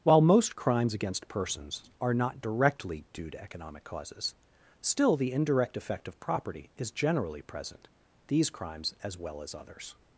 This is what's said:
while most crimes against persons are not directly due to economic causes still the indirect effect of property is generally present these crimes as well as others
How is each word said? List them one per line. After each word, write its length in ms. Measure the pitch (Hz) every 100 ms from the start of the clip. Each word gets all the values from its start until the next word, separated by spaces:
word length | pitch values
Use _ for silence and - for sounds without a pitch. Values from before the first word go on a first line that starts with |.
while 180 | - 160
most 340 | 160 208 220
crimes 400 | - - 120 120
against 320 | 104 98 92 -
persons 640 | 101 92 - 73 - - _
are 140 | 123
not 280 | 120 123 131
directly 640 | 113 110 139 - 92 78 -
due 180 | - 80
to 100 | 67
economic 420 | - 85 80 73
causes 500 | - 80 71 - - - _ _ _ _
still 360 | - - 285 151
the 160 | 127
indirect 420 | 131 151 131 123
effect 320 | 107 - 95 -
of 140 | -
property 500 | - 160 - 80 - -
is 140 | 117
generally 500 | - 147 170 87 73
present 480 | - 76 - - - _ _ _ -
these 220 | 147 151
crimes 460 | - 87 80 78 -
as 140 | 104 90
well 240 | 85 76
as 120 | 73
others 440 | 78 - - - - _